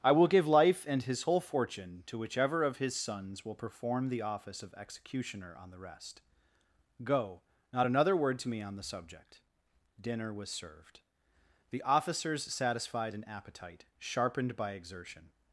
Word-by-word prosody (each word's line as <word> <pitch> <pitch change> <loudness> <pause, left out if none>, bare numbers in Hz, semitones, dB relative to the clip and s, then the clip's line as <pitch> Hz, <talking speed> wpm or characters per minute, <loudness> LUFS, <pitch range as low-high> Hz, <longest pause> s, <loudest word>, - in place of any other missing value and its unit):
I - - +8
will 170 +4 +9
give 185 -2 +6
life 155 +4 +7
and 135 -3 0
his 130 -1 -2
whole 175 +2 +3
fortune 100 - -4
to 115 - -8
whichever 135 +8 +1
of 140 -3 0
his 135 -2 -2
sons 100 -5 -6
will 110 - -7
perform 120 +3 -4
the 120 -3 -3
office 105 -2 -7
of - - -15
executioner 100 -9 -9
on 90 +2 -17
the 90 - -19
rest. 95 -1 -14 0.8
Go; 115 -9 0 0.3
not 125 0 +3
another 145 +10 +5
word 135 -6 +2
to 125 - -5
me 110 -3 -4
on 100 0 -9
the 100 - -11
subject." 85 0 -12 0.6
Dinner 115 -2 -5
was 100 -1 -9
served. - - -11 0.7
The 125 - -6
officers 155 -2 +2
satisfied 120 -3 -2
an 105 +1 -10
appetite 105 -2 -14
sharpened 125 0 -1
by 105 -3 -5
exertion. 90 -3 -14
120 Hz, 160 wpm, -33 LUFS, 100-135 Hz, 0.8 s, will